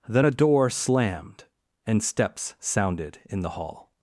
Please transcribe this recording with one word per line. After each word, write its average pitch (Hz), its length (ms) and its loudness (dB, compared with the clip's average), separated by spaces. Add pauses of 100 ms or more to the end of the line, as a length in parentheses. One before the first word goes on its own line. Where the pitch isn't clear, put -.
Then 123 180 2
a 151 80 4
door 139 380 4
slammed. 113 760 -2 (400)
And 110 180 2
steps - 560 -4
sounded 87 580 -2 (140)
in 98 100 -4
the 85 160 -6
hall. 82 320 -12 (140)